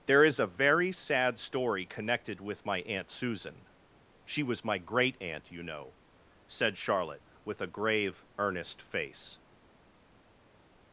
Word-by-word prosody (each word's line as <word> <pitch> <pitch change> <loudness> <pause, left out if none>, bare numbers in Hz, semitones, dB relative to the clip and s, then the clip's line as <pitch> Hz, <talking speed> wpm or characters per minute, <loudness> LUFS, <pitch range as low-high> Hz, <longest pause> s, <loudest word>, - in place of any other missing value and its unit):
"There 140 +2 +10
is 155 -4 +4
a - - +4
very 145 - +5
sad 125 -9 +2
story 120 -9 -1
connected 110 +1 -3
with 100 +1 -8
my 100 -3 0
aunt 95 +1 -4
Susan 115 -7 -6 0.5
she 150 - -1
was 120 -5 -3
my 105 -2 +1
great 125 +8 +2
aunt, 80 -4 -7
you 85 -1 -12
know," 80 -3 -10 0.5
said - - +1
Charlotte, - - -1 0.2
with - - -7
a - - -2
grave 105 -4 0
earnest 95 -5 -2
face. - - -6
105 Hz, 135 wpm, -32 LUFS, 90-125 Hz, 0.5 s, There